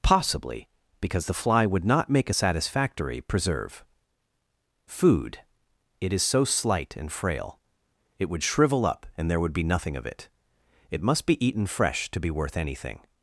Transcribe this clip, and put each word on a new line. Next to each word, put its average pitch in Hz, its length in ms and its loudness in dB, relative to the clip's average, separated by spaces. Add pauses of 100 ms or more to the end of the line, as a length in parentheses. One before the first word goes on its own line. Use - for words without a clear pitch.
Possibly - 640 0 (320)
because 90 260 -2
the 95 80 -2
Fly 113 320 4
would 92 200 0
not 135 240 2
make 135 200 2
a 101 40 0
satisfactory 92 880 -2
preserve 76 640 -2 (1000)
food; 78 520 2 (640)
it 95 120 -2
is 95 100 0
so 135 220 2
slight 95 520 -2
and 76 160 -8
frail, 76 460 -4 (600)
it 90 100 -2
would 85 140 -4
shrivel 139 440 4
up - 200 -2 (100)
and 82 120 0
there 85 120 2
would 82 120 0
be 85 100 0
nothing 80 340 0
of 62 100 -10
it; - 220 -14 (640)
it 78 120 -4
must 135 240 0
be 160 180 2
eaten 107 220 0
fresh - 440 -2
to 87 100 -6
be 85 100 -2
worth 76 260 -4
anything. 67 440 -6 (220)